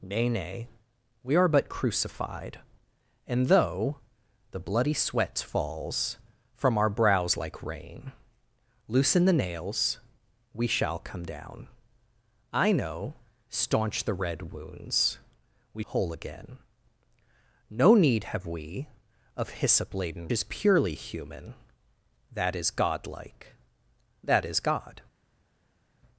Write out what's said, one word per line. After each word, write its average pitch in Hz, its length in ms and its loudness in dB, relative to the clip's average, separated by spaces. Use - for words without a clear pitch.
Nay, 107 260 0
nay, 101 380 -4
we 131 140 0
are 180 120 6
but 147 220 4
crucified, - 880 -4
and 127 220 2
though 117 480 2
The 95 100 -8
bloody 123 360 0
sweat - 520 -2
falls 78 720 -4
from 120 220 2
our 107 120 2
brows 101 480 4
like 82 240 -6
rain 80 500 -10
Loosen 139 380 4
the 185 80 6
nails, 90 680 -2
we 117 120 0
shall 85 320 0
come - 260 -8
down 80 440 -10
I 180 200 2
know, 95 420 -2
Staunch - 560 0
the 104 100 0
red 85 360 -4
wounds, 82 680 -4
we 110 120 -6
whole 98 300 0
again, 80 460 -10
No 131 240 8
need 135 300 6
have 92 240 -6
we 82 400 -6
of 117 120 -2
hyssop - 440 0
laden 82 380 -4
is 113 120 0
purely 143 500 4
human, 73 600 -10
that 92 240 -2
is 85 160 -2
godlike, - 840 -2
that 107 220 2
is 85 160 -2
God. - 400 -4